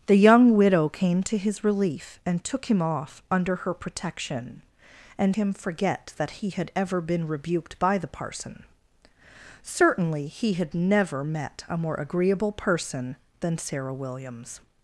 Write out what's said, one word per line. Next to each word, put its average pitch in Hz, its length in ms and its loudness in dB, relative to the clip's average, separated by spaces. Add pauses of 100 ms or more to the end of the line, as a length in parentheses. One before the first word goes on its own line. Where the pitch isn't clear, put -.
The 202 80 8
young 226 400 10
widow 190 340 6
came 180 340 0
to 220 140 -2
his 196 260 -4
relief 202 640 -2
and 175 180 -2
took - 220 -6
him 202 160 2
off 156 480 -4
under 185 280 0
her 185 160 -4
protection - 880 -8 (560)
and 196 180 2
him 196 240 0
forget - 640 -4
that - 120 -2
he 202 200 -8
had 170 260 -6
ever 185 240 -2
been 170 260 -2
rebuked 156 520 -4
by 190 180 2
the 170 100 -4
parson. - 580 -12 (1000)
Certainly, 165 680 0
he 214 260 -2
had 165 200 -4
never 175 500 0
met 156 440 -8
a 170 100 -4
more 160 160 -4
agreeable 180 580 0
person 143 640 -4 (240)
than 170 160 -2
Sarah 135 380 -8
Williams. 127 680 -12 (240)